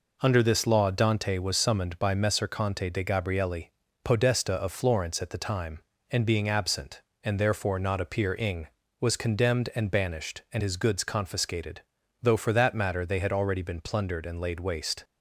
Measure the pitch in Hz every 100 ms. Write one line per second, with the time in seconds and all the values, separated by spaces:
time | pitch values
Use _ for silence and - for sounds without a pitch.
0 | _ _ 131 123 113 107 - 110 98 95
1 | 110 107 - 95 92 90 - 101 90 87
2 | 98 98 104 - 104 - 104 95 92 90
3 | 90 95 90 95 92 85 - _ _ _
4 | - 117 127 117 - 90 92 - 127 110
5 | 87 - 92 - - 101 82 80 _ _
6 | _ 123 110 110 104 104 98 - 69 -
7 | _ _ 110 98 107 104 107 95 95 95
8 | 87 - 95 92 107 85 80 _ _ _
9 | 120 - 120 104 120 123 117 123 107 101
10 | 92 80 - - _ 110 101 90 113 101
11 | - 107 98 90 - 87 80 82 _ _
12 | _ _ 120 110 - 110 123 107 98 87
13 | 87 98 98 101 98 92 87 85 - 110
14 | 95 85 80 85 87 85 90 80 - -
15 | - _